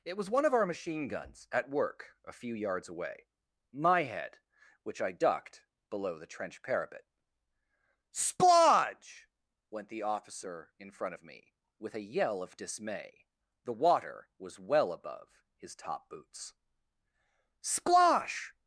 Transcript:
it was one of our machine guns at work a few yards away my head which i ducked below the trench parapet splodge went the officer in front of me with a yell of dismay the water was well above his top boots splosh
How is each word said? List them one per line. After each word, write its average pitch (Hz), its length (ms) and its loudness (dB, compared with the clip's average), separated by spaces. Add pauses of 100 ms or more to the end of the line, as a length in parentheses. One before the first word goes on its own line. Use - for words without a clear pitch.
it 180 140 -8
was 196 140 -4
one 269 140 4
of 285 80 4
our 226 120 4
machine 156 420 -6
guns 80 440 -8
at 123 180 0
work - 540 -2
a - 80 -16
few 117 240 -8
yards 95 320 -4
away 82 380 -10 (460)
my 170 320 2
head 92 360 -8 (440)
which - 180 -8
i 98 100 -2
ducked 90 540 0 (240)
below 98 280 -4
the 80 80 -14
trench - 380 -12
parapet 98 420 -6 (1040)
splodge 302 1160 4 (420)
went 104 200 -10
the 110 120 -8
officer 101 760 -6
in 98 100 -16
front 95 240 -6
of 85 120 -14
me 76 300 -20 (260)
with 107 160 -10
a 113 40 -6
yell 110 420 -4
of 92 140 -12
dismay 104 680 -12 (400)
the 120 80 -8
water 110 560 0 (100)
was 92 200 -14
well 101 340 0
above - 500 -14 (140)
his - 180 -18
top - 340 -10
boots - 440 -16 (1080)
splosh - 920 4 (140)